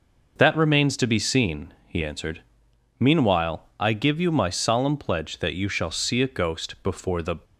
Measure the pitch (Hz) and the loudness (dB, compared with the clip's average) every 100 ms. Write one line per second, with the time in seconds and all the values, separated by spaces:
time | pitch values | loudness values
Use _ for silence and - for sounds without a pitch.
0 | _ _ _ - 143 151 156 147 143 - | _ _ _ 4 4 6 4 4 2 2
1 | 117 113 - 131 104 76 80 - _ 87 | 0 0 2 0 0 -2 -10 -20 _ -4
2 | 76 73 80 80 _ _ _ _ _ _ | -4 -6 -8 -10 _ _ _ _ _ _
3 | 123 165 113 87 82 78 _ - 104 107 | 2 4 4 2 0 -6 _ -4 -2 0
4 | 143 151 180 156 90 - - 117 139 147 | -2 0 0 0 0 -2 0 0 0 -2
5 | - 85 76 - 87 80 98 - 85 - | -2 -4 -4 -6 -4 -2 -4 -4 -4 -4
6 | - 123 131 - 85 80 - - 98 - | -2 -2 -2 -2 -4 -4 -10 -6 -6 -4
7 | - 87 82 80 _ | -4 -4 -4 -6 _